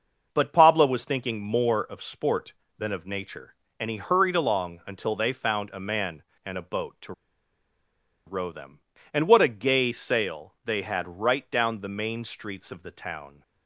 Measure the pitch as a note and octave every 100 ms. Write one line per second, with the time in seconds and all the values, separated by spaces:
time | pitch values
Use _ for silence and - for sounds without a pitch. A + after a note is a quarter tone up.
0 | _ _ _ - C3 F3 D#3+ D#3+ C#3+ B2
1 | - C3+ A#2+ A2 G#2 A#2+ A#2+ G#2+ - G2
2 | - - D3 G#2 - _ _ _ G#2+ F#2+
3 | F2+ G2 F#2+ - - _ _ _ A2 G#2+
4 | - F#3 F#3 F3 C3 G2+ F2 E2+ - G2+
5 | A2+ G#2 A2+ C3 A2+ G#2+ F#2+ F#2+ G2 G#2+
6 | F#2+ D#2 _ _ G2 F#2 F2 G2 D#2+ _
7 | - - _ _ _ _ _ _ _ _
8 | _ _ - F#2+ F2+ D#2 C#2 D2 _ _
9 | - D3 D#3+ A3+ D#3 G#2 B2+ C3 B2 A2+
10 | - A#2 G2 D2+ D#2 _ - G#2+ G2 F#2+
11 | F2 F2 A2+ C3+ - B2 A#2 A2 G2 G2+
12 | A2 A2+ A#2 - G#2+ G2 - F#2 F2 -
13 | F2+ D#2+ C#2+ D2 _ _